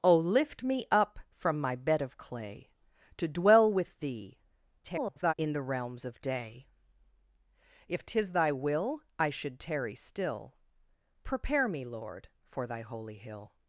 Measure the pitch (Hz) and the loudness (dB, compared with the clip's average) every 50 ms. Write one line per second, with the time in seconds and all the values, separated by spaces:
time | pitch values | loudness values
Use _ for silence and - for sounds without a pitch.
0 | - 185 175 165 165 175 202 262 302 302 - - 240 254 262 262 - _ - 214 | 8 8 8 8 6 4 4 2 2 2 -6 -6 -2 -2 -2 -2 0 _ 4 4
1 | 214 - _ - - _ _ _ - 175 151 151 143 127 127 123 131 156 156 151 | 4 4 _ -16 -18 _ _ _ -2 0 0 0 -2 -2 -4 -2 2 2 2 2
2 | 139 123 - - - - 123 117 110 101 104 - - _ _ _ _ _ _ _ | 2 -4 -6 -16 -14 -12 -10 -10 -10 -10 -12 -14 -18 _ _ _ _ _ _ _
3 | _ _ - - 170 156 139 175 175 202 214 226 220 214 202 190 175 - _ _ | _ _ -8 -6 -6 -4 -2 4 8 10 10 10 10 6 4 2 0 -2 _ _
4 | 151 143 123 110 101 92 - _ _ _ _ _ _ _ _ _ _ - 190 311 | -6 -6 -6 -6 -10 -14 -16 _ _ _ _ _ _ _ _ _ _ -8 -6 -4
5 | 262 202 - - - 170 156 - 160 151 147 147 135 131 135 127 123 123 123 120 | -4 -4 -6 -2 -2 -2 0 0 -2 -2 -2 -4 -2 -2 -4 -4 -4 -6 -8 -8
6 | - 127 117 - - 135 131 127 117 110 117 123 - _ _ _ _ _ _ _ | -10 -10 -10 -6 -4 -4 -4 -4 -6 -10 -14 -18 -20 _ _ _ _ _ _ _
7 | _ _ _ _ _ _ _ _ _ _ _ _ _ _ - - _ - 170 175 | _ _ _ _ _ _ _ _ _ _ _ _ _ _ -20 -20 _ -8 -8 -8
8 | - - - 226 208 185 175 180 160 151 143 131 135 147 147 156 185 247 311 294 | -6 -2 -2 -2 -2 0 0 2 2 2 0 0 -2 0 0 0 -2 -4 -6 -8
9 | _ _ _ - 160 151 139 - - 143 127 135 - 175 160 143 127 110 104 - | _ _ _ -2 -2 -2 -2 -4 -6 -8 -8 -8 -8 -4 -4 -4 -4 -4 -6 -8
10 | - - _ - 185 156 113 107 107 127 _ _ _ _ _ _ _ _ _ _ | -10 -8 _ -4 -4 -4 -4 -6 -10 -14 _ _ _ _ _ _ _ _ _ _
11 | _ _ _ _ _ - 269 - - - 294 285 262 226 175 139 127 120 120 113 | _ _ _ _ _ -6 -6 -4 -2 0 0 0 0 0 -2 -4 -6 -8 -8 -10
12 | 117 104 87 92 - _ _ _ _ _ - 139 123 117 120 113 113 107 120 113 | -10 -10 -12 -14 -16 _ _ _ _ _ -6 -6 -4 -4 -6 -8 -8 -10 -10 -10
13 | 110 110 107 101 104 117 107 104 104 104 _ _ _ | -10 -10 -12 -14 -14 -14 -12 -12 -14 -18 _ _ _